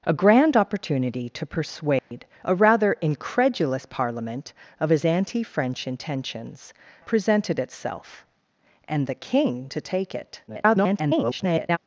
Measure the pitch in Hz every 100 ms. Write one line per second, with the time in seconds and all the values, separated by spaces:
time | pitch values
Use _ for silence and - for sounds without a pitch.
0 | - 156 196 233 311 247 196 202 - 139
1 | 127 123 120 - 151 - 147 - 151 135
2 | _ 120 - - - 180 214 226 208 -
3 | 156 147 - - 262 240 147 131 - -
4 | 123 117 113 123 - _ - _ 156 156
5 | 165 170 196 233 226 - 127 127 - 127
6 | - 135 127 113 117 - - - - -
7 | - 226 196 214 202 139 127 - - 95
8 | - - _ _ _ _ _ _ - 151
9 | 135 131 - 262 302 123 135 - - 185
10 | 190 - - - - 110 214 208 190 202
11 | 254 320 - - 185 165 - 170